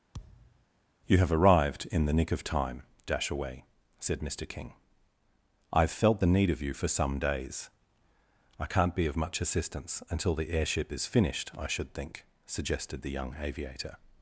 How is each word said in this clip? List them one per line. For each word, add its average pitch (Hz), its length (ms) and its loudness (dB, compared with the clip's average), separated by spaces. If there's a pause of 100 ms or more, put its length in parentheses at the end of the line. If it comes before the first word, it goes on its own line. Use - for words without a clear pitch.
(1080)
"You 90 120 6
have 85 120 4
arrived 80 600 6
in 78 160 2
the 76 80 2
nick 80 160 4
of 76 120 -2
time, 65 400 -4 (220)
Dashaway," 69 600 -4 (340)
said 71 240 -4
Mister - 240 -8
King. - 260 -12 (960)
"I've 82 200 4
felt 110 320 4
the 87 120 6
need 98 160 6
of 73 140 -2
you 69 100 -4
for - 140 -4
some 69 320 0
days." 69 520 -4 (840)
"I 80 100 -4
can't 90 280 2
be 85 120 0
of 71 100 -2
much 80 240 -2
assistance - 600 -4 (100)
until 85 260 0
the 80 140 -4
airship 78 420 -2
is 69 120 -6
finished, - 540 0
I 73 80 -8
should - 260 -6
think," - 320 -12 (220)
suggested 71 560 -6
the 71 80 -6
young 67 260 -6
aviator. 71 600 -8 (240)